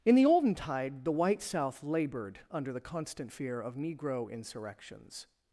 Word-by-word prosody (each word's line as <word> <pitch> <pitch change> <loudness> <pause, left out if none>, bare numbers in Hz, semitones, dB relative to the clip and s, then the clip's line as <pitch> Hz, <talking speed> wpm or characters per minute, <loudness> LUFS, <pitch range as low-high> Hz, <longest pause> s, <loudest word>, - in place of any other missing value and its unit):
In 230 +2 +9
the 265 +1 +10
olden 295 - +7
tide 135 -3 -4
the 165 - +3
white 175 +6 +3
South 135 -6 -2
labored 140 -10 -2
under 135 -5 -5
the 125 - -6
constant 155 -5 -7
fear 125 -1 -5
of 120 +2 -7
negro 140 -6 -4
insurrections. 110 -2 -11
140 Hz, 165 wpm, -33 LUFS, 125-165 Hz, -, the